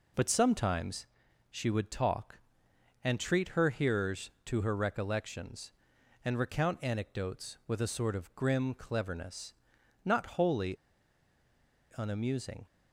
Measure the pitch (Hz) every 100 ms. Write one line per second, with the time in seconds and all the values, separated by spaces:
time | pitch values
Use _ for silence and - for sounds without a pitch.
0 | _ - 127 - 247 233 98 85 90 -
1 | - _ _ _ _ - 117 107 101 -
2 | 120 - - - _ _ _ _ _ _
3 | 127 120 - 180 180 - 165 - 139 104
4 | 95 95 - _ - 117 107 101 104 -
5 | 98 107 - - 90 - - _ _ _
6 | _ _ 123 123 123 - 165 - 131 110
7 | 101 - 92 - - - - 110 113 -
8 | 117 98 87 - 131 131 131 123 - 117
9 | 98 85 90 - - _ _ _ _ _
10 | 185 233 - - 175 127 95 92 _ _
11 | _ _ _ _ _ _ _ _ _ -
12 | 107 104 117 131 - 95 101 _ _